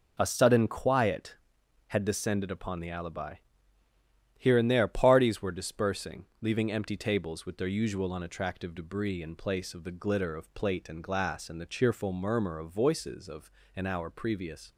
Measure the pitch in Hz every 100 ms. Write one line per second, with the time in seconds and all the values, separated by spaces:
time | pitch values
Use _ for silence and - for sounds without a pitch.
0 | _ - 98 - 123 120 110 - 127 131
1 | 110 85 - - _ _ _ _ _ 107
2 | 101 101 113 101 95 92 - 87 85 87
3 | 85 78 76 - _ _ _ _ _ _
4 | _ _ _ _ 131 120 117 127 98 -
5 | 127 131 123 101 95 87 - - 104 92
6 | - 67 90 _ 110 110 110 107 104 101
7 | - 101 82 80 - - 92 101 113 98
8 | 95 90 87 - 92 - 90 80 80 101
9 | 104 90 80 82 101 95 92 90 85 87
10 | 101 101 90 78 - - 104 92 - 80
11 | 80 95 90 76 - 82 85 - 123 -
12 | 101 92 98 117 98 80 82 95 135 160
13 | - - 87 78 - _ _ - 95 90
14 | 82 - 117 101 85 76 -